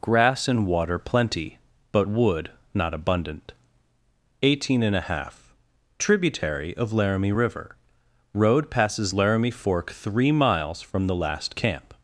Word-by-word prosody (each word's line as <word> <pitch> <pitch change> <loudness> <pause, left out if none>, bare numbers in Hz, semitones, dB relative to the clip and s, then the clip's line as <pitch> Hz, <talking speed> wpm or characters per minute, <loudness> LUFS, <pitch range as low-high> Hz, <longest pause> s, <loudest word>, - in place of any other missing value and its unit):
Grass 115 +5 +4
and 120 -5 +2
water 85 -1 0
plenty, 110 -8 -1 0.3
but 100 -2 +2
wood 105 -7 0 0.2
not 85 0 -1
abundant. 80 -2 -4 0.9
Eighteen 135 -3 +3
and 105 -2 +1
a 95 - +1
half. - - -8 0.4
Tributary 90 - +1
of 115 -2 -3
Laramie 100 -2 +1
River. 115 +2 -2 0.6
Road 115 +9 +4
passes 105 -4 0
Laramie 110 +4 +2
Fork 95 -8 -3
three 125 +7 +1
miles 85 - +1
from 95 0 -3
the 95 - 0
last 75 -3 -4
camp. - - -3
105 Hz, 130 wpm, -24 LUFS, 85-120 Hz, 0.9 s, Grass